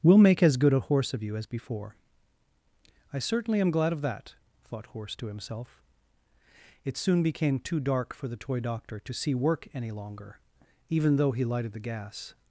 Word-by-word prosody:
"We'll 175 +5 +10
make 195 -4 +9
as 155 -7 +7
good 145 +1 +6
a 135 - +5
Horse 135 -1 +1
of - - -4
you 105 0 -5
as 110 0 -5
before." 110 -2 -8 1.2
"I 140 - -3
certainly 225 - 0
am 185 -2 +3
glad 160 0 +2
of 155 - -6
that," 135 -8 -5 0.3
thought - - -11
Horse 105 -2 -9
to 120 - -8
himself. 110 +3 -10 1.0
It 135 - -5
soon 180 -3 +3
became 155 -4 +1
too 165 +6 -3
dark 130 -3 -1
for 135 - -8
the 120 - -7
toy 130 0 -4
doctor 115 -2 -6
to 125 - -10
see 140 +2 -1
work 150 +6 0
any 120 -4 -6
longer, 105 -1 -12 0.5
even 155 -3 +3
though 145 -1 +3
he 130 +1 -1
lighted 120 -2 -3
the 110 - -10
gas. 110 -2 -9
130 Hz, 190 wpm, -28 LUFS, 110-155 Hz, 1.2 s, We'll